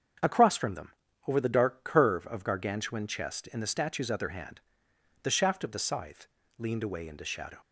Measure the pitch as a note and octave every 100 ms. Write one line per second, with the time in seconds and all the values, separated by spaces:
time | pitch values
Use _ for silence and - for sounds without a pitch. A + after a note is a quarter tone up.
0 | _ - E3+ - A3+ - A2+ E2+ D#2+ _
1 | _ _ - C3+ B2 A#2+ B2+ - - D#3+
2 | B2 F2 - A2+ F#2+ G2 G2+ G#2 - A2+
3 | G#2 - D2+ - - A#2+ A2 - D#3 -
4 | A#2+ G#2 F2+ E2+ D2+ - _ _ _ _
5 | _ _ - - F#3+ F#3 A#2 G#2 - C3+
6 | D#2+ - - _ _ - A2+ A2+ G#2+ E2+
7 | E2 D2+ - - C#2+ - _